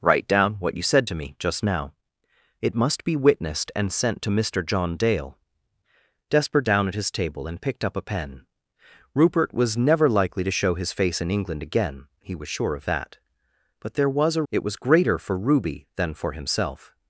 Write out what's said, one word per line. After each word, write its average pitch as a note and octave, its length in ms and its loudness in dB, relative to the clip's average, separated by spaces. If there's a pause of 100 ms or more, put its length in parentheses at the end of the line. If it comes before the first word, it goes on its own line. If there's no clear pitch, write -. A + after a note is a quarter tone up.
Write D#2+ 260 4
down G2+ 280 2
what F2 200 -4
you E2+ 60 -6
said B2+ 260 2
to F2+ 100 -6
me C#2+ 240 -8
just - 240 -2
now. D#2+ 280 0 (720)
It - 120 0
must A#2+ 300 0
be D#3+ 140 -2
witnessed G#2 580 2
and G2+ 160 -2
sent - 300 -2
to A2 100 -2
Mister G2+ 320 0
John F2 320 -2
Dale." E2+ 420 -2 (920)
Despard C#3+ 400 2
down G2+ 240 2
at F2+ 80 -4
his G#2 160 -4
table D2+ 360 -4
and E2+ 140 -8
picked - 240 -4
up G2 120 -4
a F#2 60 -4
pen. C#2+ 420 -8 (680)
Rupert E3 400 2
was A2+ 220 0
never D3 320 4
likely G2 340 2
to F#2 80 0
show F#2 240 0
his F2 180 -6
face F2+ 280 0
in E2+ 100 -2
England F#2 320 -2
again, D#2 460 -4 (140)
he F#2 120 -8
was D2+ 140 -10
sure F2+ 260 -4
of D2+ 100 -10
that. D#2 320 -4 (640)
But - 140 -10
there C#3+ 140 2
was D3+ 280 2
a. D#3+ 140 0
It G#2+ 120 0
was G2+ 140 -4
greater C3 420 2
for F#2 200 -4
Ruby F#2+ 560 0
than E2 200 -2
for D2+ 180 -4
himself. D#2 600 -4 (160)